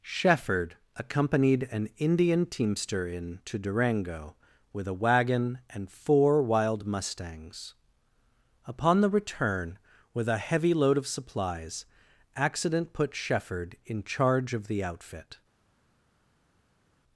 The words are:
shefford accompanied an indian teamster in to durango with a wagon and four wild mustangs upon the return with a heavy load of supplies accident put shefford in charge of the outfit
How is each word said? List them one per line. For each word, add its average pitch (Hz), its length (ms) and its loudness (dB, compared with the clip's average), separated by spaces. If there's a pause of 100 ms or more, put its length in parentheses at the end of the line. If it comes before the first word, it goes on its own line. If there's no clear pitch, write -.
shefford 95 760 0 (180)
accompanied 135 760 2
an 107 260 -4
indian 170 480 2
teamster 104 640 -2
in 87 380 -8
to - 140 -6
durango 98 760 -2 (360)
with 98 160 -8
a 95 60 -4
wagon 123 680 2 (120)
and 98 200 -10
four 147 500 4
wild 110 460 0
mustangs 85 880 -8 (880)
upon 170 360 2
the 208 80 4
return 101 680 -2 (360)
with 117 160 0
a 113 80 2
heavy 165 360 0
load 139 240 6
of 135 100 -2
supplies 87 800 -6 (500)
accident 165 580 0
put - 220 -2
shefford 95 600 -4 (100)
in 107 180 -6
charge 131 500 2
of 107 140 -6
the 104 160 -2
outfit - 560 -10 (1800)